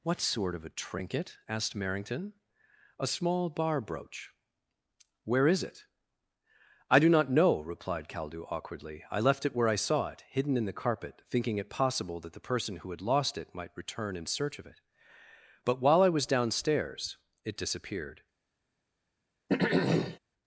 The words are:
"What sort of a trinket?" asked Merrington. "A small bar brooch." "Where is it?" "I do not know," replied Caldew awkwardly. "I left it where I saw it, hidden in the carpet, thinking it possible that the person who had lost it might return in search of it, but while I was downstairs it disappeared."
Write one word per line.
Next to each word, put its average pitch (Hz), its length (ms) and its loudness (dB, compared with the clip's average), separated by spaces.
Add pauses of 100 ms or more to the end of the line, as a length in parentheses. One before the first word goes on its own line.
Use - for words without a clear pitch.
"What 170 160 0
sort 92 360 0
of 82 100 -8
a 80 40 -8
trinket?" - 680 -6 (100)
asked 110 280 -4
Merrington. 101 580 -4 (680)
"A - 60 0
small 175 460 -2
bar 160 280 0
brooch." 82 520 -8 (960)
"Where 131 220 4
is 170 140 2
it?" - 240 -10 (1040)
"I 131 80 8
do 151 100 8
not 156 220 6
know," 131 320 4
replied 82 480 -6
Caldew 82 400 -6
awkwardly. 78 600 -8
"I 101 80 -2
left 131 260 2
it 143 100 -2
where 120 120 2
I 110 80 2
saw 104 340 0
it, - 180 -14
hidden 135 300 0
in 117 80 0
the 95 80 -4
carpet, - 540 -6
thinking 113 320 0
it 98 100 -8
possible 104 520 -2
that - 120 -12
the 104 60 -14
person 113 380 -4
who 92 120 -10
had 85 120 -8
lost 127 360 0
it - 160 -10
might 87 240 -12
return 101 380 -8
in 82 100 -6
search 143 320 -4
of - 80 -16
it, - 160 -20 (840)
but 131 160 2
while 151 200 8
I 190 80 8
was 151 160 2
downstairs 120 920 0 (260)
it 107 140 -6
disappeared." 85 680 -6 (2250)